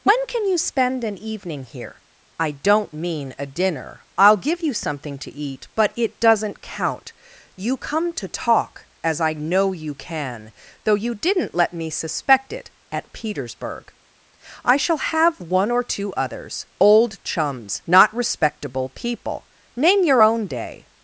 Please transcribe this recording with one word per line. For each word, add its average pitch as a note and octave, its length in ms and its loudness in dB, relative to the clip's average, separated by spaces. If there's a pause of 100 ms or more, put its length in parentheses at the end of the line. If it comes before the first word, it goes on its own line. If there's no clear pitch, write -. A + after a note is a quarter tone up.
"When G#4 140 4 (100)
can G#4+ 200 -2
you F#4 100 2
spend B3+ 460 0
an G#3 160 -4
evening F#3+ 440 -6
here? A#2+ 380 -12 (380)
I D#3+ 100 0
don't G3+ 420 2
mean D3+ 460 -6
a C#3+ 80 -4
dinner. C3+ 640 -4 (100)
I'll G3+ 200 8
give D4+ 240 -2
you D4+ 120 0
something C#3+ 460 -6
to - 120 -10
eat, C#3 440 -8
but G#3+ 200 2
it A3+ 240 -2
doesn't G#3+ 420 2
count; - 520 -6 (420)
you A3+ 220 -2
come E4+ 360 -2
to - 140 -6
talk, - 600 -2 (160)
as D#3+ 180 -2
I D#3+ 120 0
know F3 400 0
you D#3 200 -6
can, B2+ 600 -8 (320)
though G#3+ 100 4
you A3 180 -2
didn't D#4+ 400 0
let E3+ 180 2
me E3 200 -4
suspect - 600 0
it - 200 -10 (200)
at - 220 -8
Petersburg. B2 800 -8 (720)
I B3+ 100 6
shall C#4+ 380 -2
have D#4+ 260 2
one F#3 300 0
or A#3+ 140 0
two G3+ 300 -6
others, A#2+ 520 -6 (140)
old G#3+ 440 6
chums, C3 640 -4
not F#3+ 260 6
respectable C#3+ 800 -2
people. - 580 -6 (280)
Name F#4 280 4
your C4+ 200 6
own A3 260 2
day." G2 400 -8 (160)